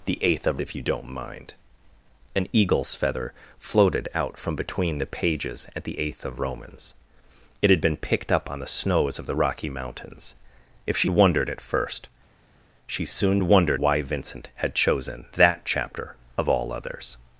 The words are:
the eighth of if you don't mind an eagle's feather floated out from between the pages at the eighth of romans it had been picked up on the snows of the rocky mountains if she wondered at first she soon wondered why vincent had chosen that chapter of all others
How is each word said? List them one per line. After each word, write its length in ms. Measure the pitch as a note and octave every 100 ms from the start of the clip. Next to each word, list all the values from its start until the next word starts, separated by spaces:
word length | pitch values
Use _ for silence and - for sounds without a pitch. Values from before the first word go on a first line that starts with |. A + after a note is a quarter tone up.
the 180 | - -
eighth 240 | F#2 D#2 D#2+
of 140 | C#2
if 160 | C#2+
you 60 | -
don't 300 | C2 B1 A#1+
mind 420 | C2 A1 G#1 G1+ - - - - - _ _ -
an 140 | G2 F#2+
eagle's 440 | A2 G2 D2 C2+
feather 400 | - C#2 C2 A#1+ - - -
floated 500 | - G#2+ G2 B1+ C2
out 240 | E2 C#2+ -
from 160 | -
between 420 | D#2 D#2+ - F2 D2
the 80 |
pages 640 | C2+ - E2+ D2+ C2+ A#1+ - -
at 80 |
the 140 | - -
eighth 260 | D#2 -
of 140 | C#2 B1
romans 560 | C2+ A#1+ G#1+ - - - _ - - - - _
it 80 | G2+
had 120 | F#2
been 160 | D#2+ D2+
picked 360 | - A2 -
up 160 | E2+ -
on 100 | C#2+
the 120 | C2+
snows 480 | - G2 F2 C#2+ C#2
of 80 | C#2
the 80 |
rocky 340 | C#2+ D2 C2 D2
mountains 680 | C2 B1 - - - - - - - _ - -
if 100 | -
she 140 | -
wondered 380 | F#2 F#2+ D2 C2+
at 140 | C2+
first 480 | - C#2 A1 - - _ _ _ _ _ _ _ -
she 200 | - -
soon 360 | - G2 G2
wondered 380 | F2+ F#2+ D2+
why 260 | C2+ C#2+ D2
vincent 480 | C2+ C#2+ - B1 - -
had 180 | D2
chosen 520 | - - C#2+ B1+ A1+ A#1
that 320 | - F2 E2+ -
chapter 500 | - B1 - B1+ - - -
of 100 | D2
all 240 | C2 A#1+
others 460 | A#1 - - - - -